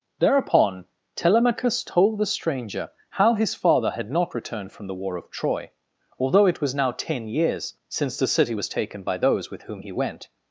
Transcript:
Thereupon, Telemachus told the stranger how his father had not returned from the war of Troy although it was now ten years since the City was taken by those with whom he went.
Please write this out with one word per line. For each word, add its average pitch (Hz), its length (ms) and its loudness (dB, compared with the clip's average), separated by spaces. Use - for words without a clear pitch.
Thereupon, 135 680 2
Telemachus 233 680 2
told 208 340 2
the 208 80 0
stranger 110 640 -4
how 220 240 4
his 214 180 0
father 131 380 2
had 110 180 -6
not 165 240 0
returned 107 380 -6
from - 160 -10
the 95 80 -4
war 92 200 -4
of 85 140 -8
Troy 95 400 -4
although 165 300 4
it 170 120 0
was 135 140 0
now 135 180 0
ten 123 360 -6
years 113 480 -2
since - 300 -4
the - 80 2
City 120 300 0
was 101 160 -4
taken 107 340 -4
by 92 140 -2
those 107 340 0
with 95 120 -12
whom 107 180 -10
he 101 120 -12
went. 104 380 -6